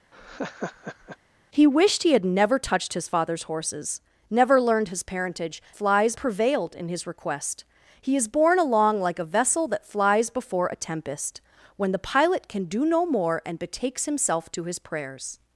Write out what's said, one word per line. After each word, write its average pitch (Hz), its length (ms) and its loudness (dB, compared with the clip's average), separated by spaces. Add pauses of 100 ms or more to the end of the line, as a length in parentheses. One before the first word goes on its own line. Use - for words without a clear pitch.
(1500)
He 294 160 6
wished 320 360 4
he 330 100 6
had 202 100 4
never 202 340 2
touched - 360 -2
his 175 160 -6
father's 165 340 -2
horses, 156 560 -8 (300)
never 254 320 4
learned 220 260 2
his 180 160 -8
parentage, 180 580 -6 (120)
flies 208 400 2
prevailed 226 600 -2
in 175 140 -8
his 170 180 -6
request. - 580 -8 (380)
He 262 120 0
is 240 140 0
borne 320 300 4
along 214 420 4
like 175 180 -2
a 175 60 -4
vessel 240 440 0
that - 200 -6
flies 208 400 2
before 180 420 -2
a - 60 -8
tempest, - 640 -8 (380)
when 190 140 0
the 190 60 -2
pilot 330 480 0
can 196 180 -6
do 208 200 -2
no 330 220 2
more 175 400 0
and 170 120 -8
betakes - 460 -8
himself 190 480 -2
to 175 120 -8
his 175 140 -8
prayers. 135 600 -10 (160)